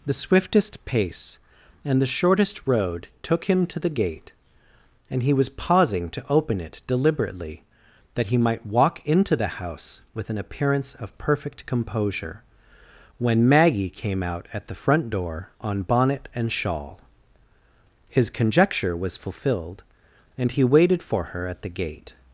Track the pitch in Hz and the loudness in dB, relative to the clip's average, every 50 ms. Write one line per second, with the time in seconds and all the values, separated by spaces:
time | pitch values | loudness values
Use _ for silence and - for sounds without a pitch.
0 | _ - - - - - 185 190 185 - - 214 196 - - - _ - 131 117 | _ -2 -2 -2 2 2 2 2 2 4 2 2 2 2 -10 -14 _ -2 0 0
1 | 98 85 - - - - - - _ _ _ _ _ - _ _ _ 143 135 131 | 0 -2 -4 -8 -10 -10 -12 -14 _ _ _ _ _ -20 _ _ _ 0 2 2
2 | 135 127 - - - 175 190 185 202 - - - - 135 127 110 98 90 85 87 | 2 0 -2 2 4 4 4 4 2 -2 -2 -6 -2 0 2 2 2 0 -4 -6
3 | - - _ _ - - 170 170 - - 185 185 180 170 - 170 151 175 151 117 | -10 -14 _ _ -2 -2 -2 0 2 0 2 2 2 0 -2 -4 -4 -4 0 0
4 | 104 87 78 - - - _ _ _ _ _ _ _ _ _ _ _ _ _ _ | -2 -2 -2 -8 -16 -20 _ _ _ _ _ _ _ _ _ _ _ _ _ _
5 | _ _ 135 127 120 139 143 135 135 - - - - - 175 185 180 127 101 90 | _ _ -4 -2 0 2 2 2 2 0 -2 -10 -2 2 4 4 4 4 2 -4
6 | 87 82 - - - - 143 156 151 - 110 92 85 - - - _ - 127 127 | -4 -4 -8 -10 -4 2 2 2 2 2 -4 -4 -4 -8 -12 -16 _ -2 -2 2
7 | 131 156 156 143 113 92 95 90 85 78 78 - _ _ _ _ _ _ _ _ | 2 2 2 2 -4 -4 -4 -10 -10 -10 -10 -14 _ _ _ _ _ _ _ _
8 | _ _ _ - 117 98 123 120 117 113 113 - - 104 101 120 135 165 - - | _ _ _ -4 -2 2 2 2 4 2 0 -2 -6 -2 2 4 4 4 2 -4
9 | _ 143 156 185 196 - 165 117 107 92 - - 92 87 78 76 - - - - | _ 2 2 2 4 2 2 0 0 -4 -4 -6 -8 -8 -8 -8 -10 -12 -12 -14
10 | - _ _ 110 101 - 110 104 95 - - - 147 139 143 139 131 - - - | -20 _ _ -8 -6 -4 -4 -6 -6 -8 -4 -2 0 0 0 0 -2 -6 -10 -10
11 | 117 - _ _ - - 147 143 - 143 - - - - 127 120 113 - 101 113 | -12 -12 _ _ 0 0 0 0 -2 -12 -12 -12 -8 -4 -2 -2 -2 -2 -2 0
12 | 104 104 92 - - 80 92 107 _ _ _ _ _ _ - - - - - - | 0 0 -2 -4 -8 -8 -12 -14 _ _ _ _ _ _ -20 -20 -20 -20 -20 -20
13 | - - _ _ 120 120 113 113 117 123 143 151 165 175 127 101 95 90 - - | -20 -20 _ _ 0 2 4 6 6 6 6 6 6 4 4 0 -4 -4 -6 -8
14 | - 104 95 95 90 87 87 87 - - - 104 _ - 95 - - - 143 165 | -6 -4 -2 -2 -2 -4 -4 -6 -10 -10 -12 -12 _ -10 -14 -4 2 2 2 2
15 | 139 113 104 95 90 85 80 80 92 - _ _ - 107 101 98 92 - 120 120 | 2 -2 -4 -4 -4 -4 -6 -8 -10 -12 _ _ -6 -4 -2 -4 0 2 2 4
16 | 127 131 139 - - - - 120 117 113 - - - 104 85 76 71 67 - - | 4 2 0 -2 -8 -12 -6 -4 -4 -2 -2 -4 -4 -4 -4 -4 -6 -12 -16 -20
17 | _ _ _ _ _ _ _ _ _ _ _ _ _ _ _ _ _ _ _ _ | _ _ _ _ _ _ _ _ _ _ _ _ _ _ _ _ _ _ _ _
18 | _ _ - 131 120 - - - 120 110 104 165 190 196 - - - 90 85 85 | _ _ 0 0 0 0 0 0 0 2 4 4 4 4 2 -4 -4 -4 -4 -2
19 | 92 90 - - - 98 - - - 139 120 92 80 82 95 - _ _ _ _ | -4 -6 -6 -6 -10 -12 -12 -4 -2 -2 -2 -2 -4 -10 -14 -16 _ _ _ _
20 | _ _ _ _ _ _ _ - 127 120 - 139 131 123 135 156 175 175 185 170 | _ _ _ _ _ _ _ -4 -4 -2 2 2 4 6 6 6 6 4 2 -2
21 | - - - 95 82 - - 90 90 90 90 - - 95 87 95 90 78 78 - | -2 -4 -4 -4 -4 -6 -8 -8 -6 -6 -8 -8 -10 -10 -6 -6 -6 -6 -8 -12
22 | - - - _ _ _ | -18 -20 -20 _ _ _